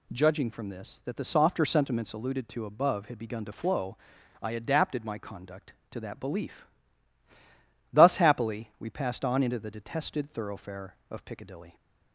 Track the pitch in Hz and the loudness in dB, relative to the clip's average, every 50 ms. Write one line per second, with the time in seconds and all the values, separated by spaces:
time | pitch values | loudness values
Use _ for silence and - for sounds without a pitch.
0 | _ _ 123 120 147 156 156 156 131 113 - - 107 98 98 92 107 - - - | _ _ -2 4 4 4 4 4 -2 -2 -2 -6 -8 -6 -8 -8 -12 -14 -16 -10
1 | _ - - - - - - 156 151 175 - - 156 - - 156 139 - 123 117 | _ -8 -6 -4 -6 2 4 6 6 6 6 2 2 4 4 4 4 4 0 -2
2 | 113 - - 107 117 131 131 135 123 - - 120 110 104 104 113 139 143 113 101 | -2 -4 -6 -6 -4 -4 -4 -4 -6 -6 -6 -6 -6 -6 -4 -2 0 0 0 -2
3 | 101 - 120 107 113 110 123 113 104 104 104 - - 180 185 117 95 95 95 _ | -4 -10 -10 -10 -8 -6 -6 -6 -6 -8 -8 -4 -2 0 0 0 -2 -4 -8 _
4 | - - - - - _ _ - - 110 117 117 117 123 139 147 170 - - 120 | -20 -20 -20 -20 -20 _ _ -8 -6 -4 -4 -4 0 2 4 4 4 2 0 -6
5 | 110 113 104 104 - - 107 90 92 87 87 95 _ - - _ _ _ - 123 | -4 -6 -8 -8 -10 -12 -12 -12 -12 -12 -14 -14 _ -20 -20 _ _ _ -10 -8
6 | 107 104 107 131 - 139 156 214 - - - - - _ _ _ _ _ _ _ | -8 -8 -8 -6 -6 -4 -4 -4 -4 -6 -10 -18 -20 _ _ _ _ _ _ _
7 | _ _ _ _ _ _ - - - - - _ _ _ _ _ _ _ - 139 | _ _ _ _ _ _ -20 -20 -20 -20 -20 _ _ _ _ _ _ _ 8 10
8 | 165 185 - - 185 156 147 - 120 110 104 107 113 - _ _ - 113 _ - | 10 10 10 6 6 6 6 4 0 -2 -2 -6 -10 -14 _ _ -10 -8 _ -2
9 | 143 127 120 - - 127 127 135 135 120 123 113 104 107 104 107 - - - 165 | -4 -2 -2 -2 -2 0 2 2 2 2 0 -4 -6 -8 -10 -10 -14 -6 -6 -6
10 | - - - 147 143 147 _ 117 107 101 104 95 - 101 98 98 98 92 - _ | -6 -2 -4 -4 -6 -4 _ -6 -6 -6 -8 -8 -10 -10 -10 -10 -10 -12 -14 _
11 | _ _ 110 107 _ - 120 - 98 90 95 85 87 85 - _ _ _ _ _ | _ _ -12 -10 _ -12 -14 -12 -12 -14 -14 -16 -16 -18 -20 _ _ _ _ _
12 | _ _ | _ _